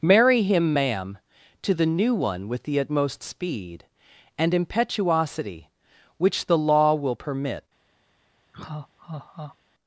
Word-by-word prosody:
Marry 230 +7 +7
him, 175 -6 +2
ma'am, 100 -9 -1 0.4
to 195 - +1
the 165 -1 +1
new 205 +10 +1
one 95 - -3
with 125 +2 -6
the 145 -1 -1
utmost 145 -1 -2
speed 100 - -8 0.5
and 165 +3 +1
impetuosity 160 - -1 0.5
which 190 +3 +1
the 170 - +3
law 150 0 +4
will 140 -5 -2
permit.' 140 0 -6
150 Hz, 110 wpm, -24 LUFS, 130-175 Hz, 0.5 s, Marry